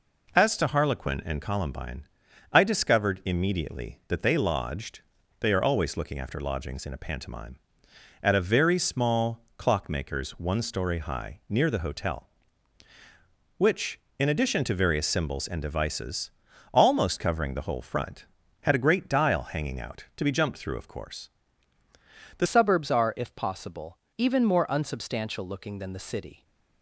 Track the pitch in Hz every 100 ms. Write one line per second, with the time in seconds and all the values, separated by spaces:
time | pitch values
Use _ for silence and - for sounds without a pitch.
0 | _ _ _ - 220 - 143 143 147 107
1 | - 69 85 76 - 101 80 67 64 67
2 | - _ _ - - 151 190 208 - 113
3 | 104 92 98 87 95 90 76 - 58 -
4 | _ 87 110 156 98 71 60 82 110 -
5 | _ _ _ _ 110 95 135 135 82 -
6 | - 73 65 76 69 67 69 65 73 64
7 | - 71 - 60 55 64 _ _ _ -
8 | - - 101 98 90 120 165 180 - -
9 | 120 117 117 117 _ - - 101 - 71
10 | 69 69 65 - 85 104 113 95 90 85
11 | 73 64 53 - _ 104 160 107 78 69
12 | 92 62 _ _ _ _ _ _ - -
13 | - - _ _ _ _ 202 - - -
14 | _ - 139 151 254 190 127 92 92 76
15 | - - 76 69 - 87 73 78 78 -
16 | 58 - - _ _ - - 123 214 285
17 | 95 - 90 80 71 64 - 65 - 71
18 | - - - _ _ _ - 139 131 196
19 | - 139 151 82 62 82 73 65 57 -
20 | - - 143 139 147 - - 60 - -
21 | 52 - - _ _ _ _ _ _ _
22 | _ - - - 175 240 208 180 147 127
23 | 113 - 120 - 104 95 98 82 78 -
24 | _ - 247 262 226 180 - 143 147 123
25 | - 117 110 - 92 95 104 101 95 92
26 | - 110 85 - _ _ _ _